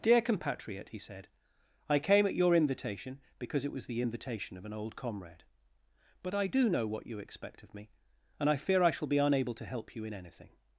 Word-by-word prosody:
"Dear 235 +1 +7
compatriot," 145 - -3
he 110 - -9
said, 95 -1 -12 0.6
"I 145 -1 +4
came 200 +7 +6
at 200 - +1
your 180 -1 +5
invitation 135 -4 0 0.2
because 135 +3 -3
it 145 - -2
was 135 - -7
the 120 -1 -3
invitation 120 -4 -4
of 90 - -13
an 105 - -9
old 110 +1 -7
comrade. 95 -9 -8 0.8
But 185 +1 -5
I 200 -1 +1
do 255 0 +3
know 115 - +1
what 110 0 -5
you 110 -3 -8
expect - - -12
of - - -21
me, 105 +1 -13 0.5
and 145 0 +3
I 150 - +5
fear 185 +6 +2
I 170 -2 +7
shall 150 - -4
be 145 - +2
unable 140 -4 +3
to - - -10
help 120 -2 -8
you 110 - -6
in 110 -1 -6
anything. 90 -4 -14
130 Hz, 215 wpm, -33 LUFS, 110-165 Hz, 0.8 s, Dear